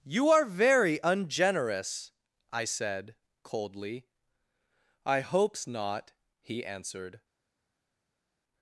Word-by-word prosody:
"You 235 - +2
are 315 -1 +8
very 205 - +5
ungenerous," 175 - 0 0.4
I - - -2
said, 100 +2 -4 0.3
coldly. 105 +4 -8 1.0
"I 135 0 +3
hopes 195 +8 0
not," 105 -3 -6 0.3
he 120 +2 -8
answered. 95 -1 -10
135 Hz, 85 wpm, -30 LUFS, -, 1.0 s, are